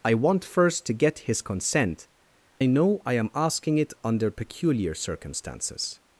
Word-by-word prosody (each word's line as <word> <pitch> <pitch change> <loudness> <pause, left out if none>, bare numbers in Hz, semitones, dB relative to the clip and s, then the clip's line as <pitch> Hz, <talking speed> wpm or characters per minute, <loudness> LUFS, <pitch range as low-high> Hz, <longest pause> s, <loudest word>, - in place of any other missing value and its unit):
I 115 - +4
want 155 +11 +3
first 175 -2 +2
to 120 - -1
get 150 +7 +2
his 115 - -1
consent, 95 -4 -1 0.5
I 135 - +2
know 165 +11 +4
I - - 0
am 110 -2 +1
asking 155 0 +1
it 150 - 0
under 110 -1 +1
peculiar 115 - -2
circumstances." - - -6
130 Hz, 155 wpm, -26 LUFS, 110-160 Hz, 0.5 s, I